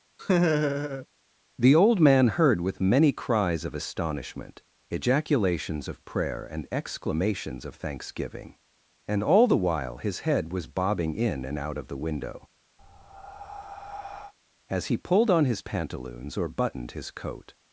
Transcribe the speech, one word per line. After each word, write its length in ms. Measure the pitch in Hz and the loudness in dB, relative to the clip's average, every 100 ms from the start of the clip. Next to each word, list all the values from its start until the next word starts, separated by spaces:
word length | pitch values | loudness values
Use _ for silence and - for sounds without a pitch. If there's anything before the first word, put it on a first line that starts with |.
| _ _ - 180 175 151 151 143 147 135 127 _ _ _ _ - | _ _ 2 4 6 4 2 0 -4 -6 -10 _ _ _ _ 4
The 180 | 123 | 6
old 260 | 151 208 208 | 8 6 6
man 260 | 151 135 | 6 8
heard 360 | 123 131 156 95 | 6 4 4 4
with 200 | 87 - | 0 2
many 320 | 95 127 156 | 4 6 4
cries 500 | - - 113 92 85 | 2 0 2 2 0
of 120 | 80 | -2
astonishment, 880 | 73 - - 82 71 - - 50 - _ _ _ | -6 -6 -4 -2 -2 -6 -10 -12 -18 _ _ _
ejaculations 960 | 82 117 135 - 135 95 85 - 78 69 | -2 0 0 2 2 2 0 -2 -4 -6
of 160 | 78 | -10
prayer, 440 | - 104 78 58 55 | -6 -2 -2 -4 -6
and 200 | 78 - | -8 -4
exclamations 920 | 135 - - 110 80 101 98 - 64 | -6 -6 -6 -2 0 0 -2 -6 -8
of 120 | 73 | -10
thanksgiving. 800 | - 78 71 - - 71 55 55 - _ _ _ _ - | -8 -8 -8 -10 -8 -6 -8 -14 -20 _ _ _ _ -4
And 160 | 104 | -2
all 240 | 101 190 233 | 4 4 6
the 160 | 127 | 4
while 340 | 90 80 65 60 | 2 0 -4 -4
his 240 | 107 - | -4 -2
head 300 | 160 127 80 | 0 0 0
was 140 | 92 | -6
bobbing 500 | 78 - 92 98 80 | -4 -2 -2 0 -2
in 300 | 82 117 69 | 0 -2 -2
and 160 | 65 73 | -4 -4
out 180 | 76 73 | -4 -6
of 100 | 69 | -8
the 100 | 67 | -6
window, 500 | 78 76 64 50 - _ _ _ - - - - - - - - - - - - - - - _ _ _ _ | -4 -4 -6 -10 -18 _ _ _ -20 -20 -20 -20 -18 -18 -16 -16 -16 -16 -14 -14 -14 -14 -16 _ _ _ _
as 160 | 95 - | -6 -2
he 120 | 107 | -4
pulled 340 | - 190 226 | 0 2 4
on 140 | 170 135 | 4 2
his 180 | 110 | -2
pantaloons 720 | - 95 78 71 62 60 71 98 | -4 -4 -4 -6 -8 -10 -8 -4
or 100 | 82 | -4
buttoned 440 | - 123 65 58 | -2 -4 -4 -10
his 180 | 78 67 | -10 -12
coat. 460 | - 80 55 - _ _ | -8 -8 -10 -16 _ _